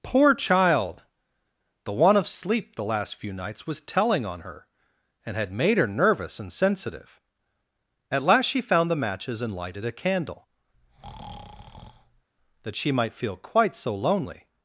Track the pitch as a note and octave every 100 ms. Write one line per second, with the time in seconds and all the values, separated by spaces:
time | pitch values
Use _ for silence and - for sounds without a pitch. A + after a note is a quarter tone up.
0 | - B3+ D4 - - F#3 F#3 C#3 F#2 -
1 | _ _ _ _ _ _ _ _ - G#2
2 | E3+ G#3 - - F3 A#3 - - G#2 G#2+
3 | G2+ - G#2 F#2+ F#2 G#2+ - D3 - -
4 | A3+ F3+ G#2 F2 F2+ D2+ _ _ _ _
5 | _ _ - A2 G2 G2+ E3+ A3 A2+ G2+
6 | G3 E3+ E2+ - F#2+ - F#3+ G3 - D#2+
7 | - _ _ _ _ _ _ _ _ _
8 | _ C3+ C#3+ A#3 B3 C4 - F3 E3+ E3
9 | A2+ F#2+ - A2 A#2 F#2 F2+ G2 A2+ -
10 | F#3 F#3+ C#3+ - _ _ _ _ _ _
11 | G1+ G1+ - G1+ G1+ G1+ G1+ G1+ G1+ -
12 | _ _ _ _ _ _ A2+ - D3+ C3
13 | A2+ - A2+ F#2 - A3 A3 - - G2+
14 | C3 G3 B2 - _ _